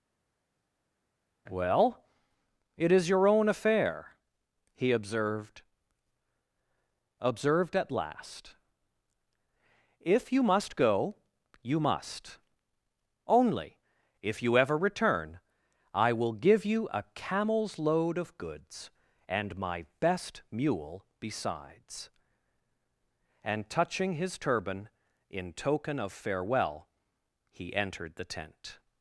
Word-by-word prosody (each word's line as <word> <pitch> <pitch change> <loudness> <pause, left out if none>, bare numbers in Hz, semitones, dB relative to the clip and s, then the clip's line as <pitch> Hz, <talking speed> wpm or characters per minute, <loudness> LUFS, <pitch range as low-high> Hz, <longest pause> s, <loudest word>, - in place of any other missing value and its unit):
'Well, 135 - +2 0.7
it 170 +2 +3
is 185 -2 +6
your 190 0 +5
own 215 +1 +6
affair,' 215 0 +1 0.6
he 125 0 0
observed 105 -1 -3 1.6
observed 145 - +1
at 190 - 0
last. - - -7 1.4
'If 250 - +2
you 265 0 +4
must 195 -3 +2
go, 205 - +2 0.5
you 150 +7 0
must. 140 - -3 0.9
Only, 230 0 +3 0.4
if 110 +4 -5
you 120 +1 +5
ever 145 +4 +5
return, 150 - 0 0.5
I 120 - +4
will 115 -1 -1
give 205 - +5
you 220 -1 0
a 105 0 -4
camel's 210 0 -1
load 165 +2 +1
of 175 - -7
goods - - -12 0.4
and 105 -1 -3
my 90 -3 -6
best 175 +2 -1
mule 110 - -3
besides.' 110 -1 -9 1.3
And 105 0 -4
touching 175 +3 0
his 180 +3 -4
turban 100 0 -2 0.4
in 90 -4 -9
token 145 0 -2
of 100 -5 -5
farewell, 90 -5 -2 0.6
he 90 +1 -12
entered 90 -5 -4
the - - -9
tent. - - -12
145 Hz, 100 wpm, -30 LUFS, -, 1.6 s, is